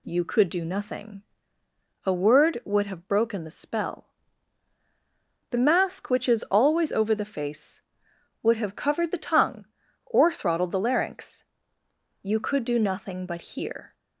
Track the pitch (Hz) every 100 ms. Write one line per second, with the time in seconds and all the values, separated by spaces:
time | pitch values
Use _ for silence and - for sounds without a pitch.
0 | - 175 170 - 180 175 165 190 202 -
1 | - 196 _ _ _ _ _ _ _ _
2 | - 180 196 262 320 330 - 202 202 202
3 | _ 202 226 190 156 - - 220 180 -
4 | _ _ _ _ _ _ _ _ _ _
5 | _ _ _ _ _ 240 262 349 381 -
6 | - 247 - 226 - 202 277 320 330 -
7 | 214 208 202 - 147 151 - - _ _
8 | _ _ _ _ 226 226 208 - 277 294
9 | 339 339 - 311 180 - - _ _ _
10 | _ 220 330 - 175 165 175 190 220 247
11 | 147 - - - _ _ _ _ _ _
12 | _ _ 196 220 220 277 226 233 208 190
13 | - 185 180 170 - - 170 - - _
14 | _ _